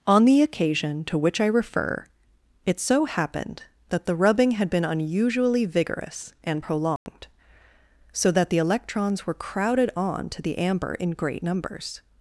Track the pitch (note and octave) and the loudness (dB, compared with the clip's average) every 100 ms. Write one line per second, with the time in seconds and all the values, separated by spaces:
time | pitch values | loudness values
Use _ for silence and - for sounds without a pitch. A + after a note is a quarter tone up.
0 | - G3+ A#3+ C#4 D4+ - D#3+ D3+ D3+ D3 | 6 6 8 6 4 2 0 0 -2 -4
1 | D#3+ D#3 D#3 - G#3+ A#3 A3 - - - | -2 0 0 2 0 0 0 -4 -4 -6
2 | - _ _ _ _ _ - F3+ - C4 | -10 _ _ _ _ _ -4 -2 2 2
3 | D4+ - D#3 - - - - _ _ F3 | 2 -2 -4 -4 -8 -12 -18 _ _ -4
4 | - E3+ G3 A3 B3+ G#3+ F#3 F3+ D#3+ D#3+ | -2 2 4 6 4 2 0 0 0 -2
5 | D#3 F3+ A#3+ A#3+ B3 A#3+ G#3 E3+ D#3+ - | -2 0 0 0 0 0 0 0 0 -4
6 | - - - _ - D3+ - D#3 D#3+ D#3 | -8 -14 -16 _ -4 -4 -2 -2 -2 -4
7 | - _ - _ _ - _ _ _ _ | -8 _ -20 _ _ -20 _ _ _ _
8 | _ - F#3+ F3 F3 E3 D#3+ A3+ - G#3+ | _ 0 2 2 2 0 0 -2 -4 -4
9 | G3+ G3 - D#3+ - G3 G#3 B3+ A#3+ - | -2 -4 -6 -8 -8 -4 0 2 0 0
10 | F#3+ - - - E3 - F3+ F#3+ - - | -4 -4 -8 -6 -6 -2 -2 -2 -4 -4
11 | F3 E3 D#3 - E3+ F#3 - - - - | -4 -4 -6 -4 -4 -4 -6 -10 -14 -16
12 | _ _ | _ _